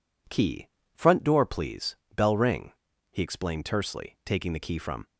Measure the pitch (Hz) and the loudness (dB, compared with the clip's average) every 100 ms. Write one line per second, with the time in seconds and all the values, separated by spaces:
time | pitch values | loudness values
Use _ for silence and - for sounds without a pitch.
0 | _ _ _ - 95 58 - _ _ _ | _ _ _ 0 0 -2 -12 _ _ _
1 | 165 180 - 151 123 - 71 52 - - | 4 4 4 4 2 -2 -6 -6 -10 -12
2 | _ - 107 107 123 95 - _ _ _ | _ 0 2 4 2 0 -6 _ _ _
3 | _ - 87 - 90 80 - 107 95 - | _ -6 -6 -4 -4 -4 -2 -4 -4 -8
4 | - _ - 98 90 80 - 82 - 62 | -12 _ -4 -4 -2 -6 -6 -6 -6 -10
5 | 52 | -10